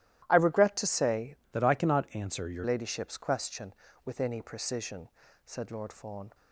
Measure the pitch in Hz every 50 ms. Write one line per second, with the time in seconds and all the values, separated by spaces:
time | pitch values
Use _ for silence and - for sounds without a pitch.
0 | _ _ _ _ - - 170 175 165 170 160 196 202 202 202 - - 175 - -
1 | 147 120 113 110 117 135 143 _ _ _ - 117 120 123 143 135 170 160 147 143
2 | 131 - - 107 104 98 - - 90 85 87 87 110 120 123 117 117 - - -
3 | 98 - - - - - 139 120 - - - - 113 98 - _ - - - _
4 | _ 131 123 - 131 120 120 113 - - - 107 - - 131 120 104 - 104 90
5 | 85 - _ _ - - _ _ _ - - - 113 - 113 110 107 107 - -
6 | - 107 104 101 98 107 - _ _ _